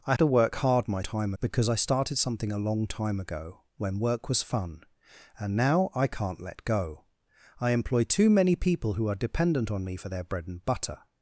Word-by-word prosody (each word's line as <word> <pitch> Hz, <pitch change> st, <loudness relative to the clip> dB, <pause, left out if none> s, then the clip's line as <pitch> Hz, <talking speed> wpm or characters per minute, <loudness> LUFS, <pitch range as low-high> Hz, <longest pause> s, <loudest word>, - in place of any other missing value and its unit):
"I 135 Hz, -, +3 dB
to 160 Hz, -, +5 dB
work 120 Hz, -5 st, +4 dB
hard, 125 Hz, -3 st, +2 dB
my 95 Hz, -2 st, -2 dB
time, 105 Hz, 0 st, -3 dB
because 120 Hz, -1 st, +1 dB
I 120 Hz, -, +3 dB
started 135 Hz, +4 st, +1 dB
something 115 Hz, -4 st, 0 dB
a 105 Hz, -, -3 dB
long 110 Hz, +1 st, -1 dB
time 105 Hz, -3 st, -3 dB
ago, 85 Hz, -1 st, -9 dB
when 100 Hz, -1 st, -3 dB
work 120 Hz, +1 st, -1 dB
was 120 Hz, -3 st, +3 dB
fun. 90 Hz, -10 st, -5 dB, 0.6 s
And 100 Hz, 0 st, -3 dB
now 155 Hz, +10 st, +4 dB
I 130 Hz, +1 st, +3 dB
can't 95 Hz, -9 st, -6 dB
let 90 Hz, -1 st, -12 dB
go. 95 Hz, -9 st, -2 dB, 0.5 s
I 120 Hz, 0 st, +1 dB
employ 120 Hz, 0 st, +2 dB
too 205 Hz, -, +5 dB
many 190 Hz, -4 st, +6 dB
people 170 Hz, -, 0 dB
who 110 Hz, -1 st, -1 dB
are 100 Hz, -, 0 dB
dependent 130 Hz, -, 0 dB
on 95 Hz, -2 st, -3 dB
me 95 Hz, 0 st, -6 dB
for 100 Hz, -, -9 dB
their 90 Hz, -1 st, -6 dB
bread 90 Hz, -2 st, -6 dB
and 90 Hz, -1 st, -11 dB
butter. -, -, -3 dB
110 Hz, 210 wpm, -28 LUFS, 100-130 Hz, 0.6 s, many